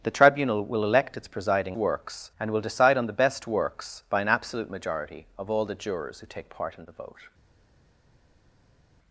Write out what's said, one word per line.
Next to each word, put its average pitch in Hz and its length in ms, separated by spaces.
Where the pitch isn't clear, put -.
The 113 80
tribunal 135 540
will 110 180
elect 117 320
its - 120
presiding 98 500
works - 640
and 110 120
will 107 100
decide 127 360
on 120 100
the 101 120
best 131 280
works - 600
by 101 120
an 101 60
absolute 113 420
majority 80 580
of 98 100
all 110 160
the 101 100
jurors 85 440
who - 100
take - 220
part - 300
in 82 60
the 82 80
vote. - 360